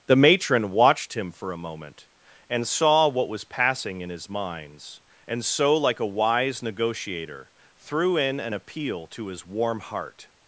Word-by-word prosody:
The 130 - +7
matron 135 - +6
watched - - +5
him 90 - -5
for 90 +2 -9
a 85 - -9
moment, 80 -3 -13 0.4
and 120 -1 -2
saw 155 +5 +5
what 125 -3 -1
was 110 0 -7
passing 125 -5 -1
in 90 - -9
his 85 +2 -11
minds, 85 -8 -9 0.3
and 115 0 -5
so, 145 +5 +3
like 130 -6 +1
a - - -1
wise 115 +5 0
negotiator, 110 -6 -5 0.3
threw 170 +4 -1
in 135 -1 0
an 115 -4 -5
appeal 105 - -7
to 110 -3 -10
his 90 -3 -10
warm 110 +4 -3
heart. - - -10
115 Hz, 165 wpm, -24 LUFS, 95-135 Hz, 0.4 s, The